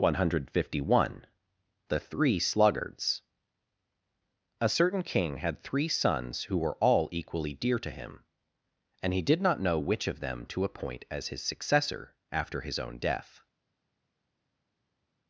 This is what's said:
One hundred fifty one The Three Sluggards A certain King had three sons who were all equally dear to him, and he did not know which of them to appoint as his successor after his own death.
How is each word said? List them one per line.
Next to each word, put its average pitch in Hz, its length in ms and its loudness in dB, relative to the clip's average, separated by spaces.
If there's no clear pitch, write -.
One 82 140 4
hundred 80 340 2
fifty 85 480 2
one 50 300 -2
The 78 100 0
Three 123 400 0
Sluggards - 800 2
A 117 80 2
certain 180 360 2
King 82 340 0
had 80 220 -2
three 143 280 -2
sons 67 580 0
who 95 120 0
were 80 200 0
all 104 340 4
equally 82 420 -4
dear 123 240 0
to 80 140 -6
him, 62 320 -12
and 92 100 0
he 92 80 2
did 160 220 2
not 180 180 2
know 87 160 2
which 80 320 0
of 78 140 -4
them 64 240 -6
to - 180 -2
appoint 65 460 -6
as 73 180 -6
his - 140 -8
successor - 720 -2
after 73 300 -4
his 73 180 -6
own 60 180 -8
death. - 440 -4